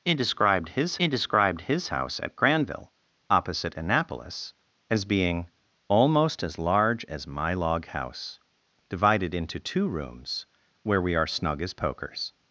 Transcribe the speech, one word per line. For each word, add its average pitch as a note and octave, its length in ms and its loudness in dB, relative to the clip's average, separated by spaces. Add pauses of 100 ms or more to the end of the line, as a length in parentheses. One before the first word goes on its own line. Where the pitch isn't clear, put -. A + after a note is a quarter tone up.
He F3 100 0
described G2+ 560 2
his E3 280 -2
he F3+ 100 2
described G#2 540 2
his D#3+ 280 -2
house C2 320 -4
at - 160 -8
Granville, C#3 560 0 (380)
opposite F2 460 0
Annapolis, E2+ 760 -4 (380)
as G#2+ 140 2
being F2+ 440 0 (400)
'almost D3+ 540 4
as D#2+ 160 -6
large G2+ 480 2
as D2 200 -10
my D2+ 280 -2
log E2 320 -2
house, - 520 -10 (500)
divided F#2+ 460 2
into E2 240 -4
two F#3+ 300 -2
rooms, C2 580 -8 (360)
where G2+ 180 4
we F2+ 140 2
are D#2+ 120 4
snug D2+ 360 -4
as F#2 100 -6
pokers.' - 600 -6 (180)